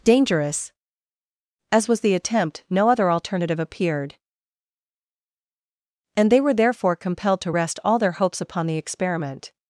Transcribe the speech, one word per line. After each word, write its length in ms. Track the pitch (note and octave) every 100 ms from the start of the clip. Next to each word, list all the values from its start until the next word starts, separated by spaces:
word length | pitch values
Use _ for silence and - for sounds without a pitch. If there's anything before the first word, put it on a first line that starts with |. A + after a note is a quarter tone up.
Dangerous 680 | - B3 C4+ E3+ D3 D3 - _ _ _ _ _ _ _ _ _ _
as 160 | A3 G#3+
was 140 | A3+
the 140 | G#3
attempt, 480 | F#3 - A3 E3 - _
no 200 | F#3 A3
other 200 | A#3+ F#3
alternative 500 | E3+ - F#3 E3+ D#3+
appeared, 560 | D#3+ - F3 D3 C#3 - _ _ _ _ _ _ _ _ _ _ _ _ _ _ _ _ _ _ _ -
and 120 | G#3+
they 100 | B3
were 140 | C#4+
therefore 420 | A3 A3+ B3 F#3 E3+
compelled 440 | F#3 F3 G3+ F#3+
to 120 | F#3
rest 280 | E3+ E3 -
all 160 | G3 A#3
their 140 | G3+
hopes 280 | E3 F#3 -
upon 240 | F3+ F3+ E3
the 100 | D#3+
experiment. 760 | - - F#3 E3+ C#3+ C3+ - _